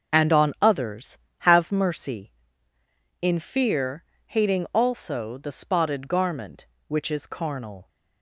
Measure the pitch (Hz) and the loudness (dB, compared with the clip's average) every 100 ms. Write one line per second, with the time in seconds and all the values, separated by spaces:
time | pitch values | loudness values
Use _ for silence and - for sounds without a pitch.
0 | _ 156 156 156 151 - 220 170 117 104 | _ 2 6 4 4 4 2 2 -4 -6
1 | - - _ _ - 175 170 196 190 165 | -14 -18 _ _ 6 6 4 -2 -2 -4
2 | - 113 104 _ _ _ _ _ _ _ | -8 -8 -10 _ _ _ _ _ _ _
3 | _ _ 180 175 - 269 247 151 131 156 | _ _ -2 -2 -2 -2 0 0 -2 -6
4 | _ _ _ 233 208 190 170 - 247 240 | _ _ _ 0 2 0 0 0 0 -2
5 | - 131 110 131 147 - - 175 156 139 | -6 -6 -6 -8 -8 -10 -2 0 0 -2
6 | 135 180 185 147 98 73 - _ _ 151 | -2 0 0 -4 -10 -14 -20 _ _ -4
7 | - 151 - - 160 139 113 98 - _ | -2 -6 -6 -6 -6 -4 -8 -12 -18 _
8 | _ _ | _ _